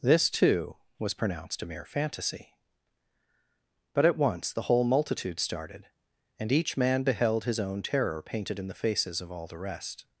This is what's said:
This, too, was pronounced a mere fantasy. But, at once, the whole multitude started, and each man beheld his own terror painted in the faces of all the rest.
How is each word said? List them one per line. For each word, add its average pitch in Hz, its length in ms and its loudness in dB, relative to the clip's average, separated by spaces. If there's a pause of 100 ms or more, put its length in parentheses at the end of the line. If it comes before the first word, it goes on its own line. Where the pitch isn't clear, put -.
This, 151 280 6
too, 92 460 2 (200)
was 104 160 -2
pronounced 85 480 -4
a 90 60 -6
mere 80 180 -8
fantasy. - 680 -6 (1400)
But, 143 120 4
at 170 120 4
once, 117 340 0
the 110 120 -4
whole 123 200 4
multitude 127 560 0
started, - 480 -6 (520)
and 107 120 -2
each 156 240 0
man 131 280 2
beheld 113 400 2
his 110 160 0
own 98 240 -2
terror 92 400 -2
painted 104 340 -6
in 95 80 -6
the 95 160 -8
faces 101 400 -2
of 87 100 -10
all 87 140 -8
the 82 140 -12
rest. 90 460 -8 (140)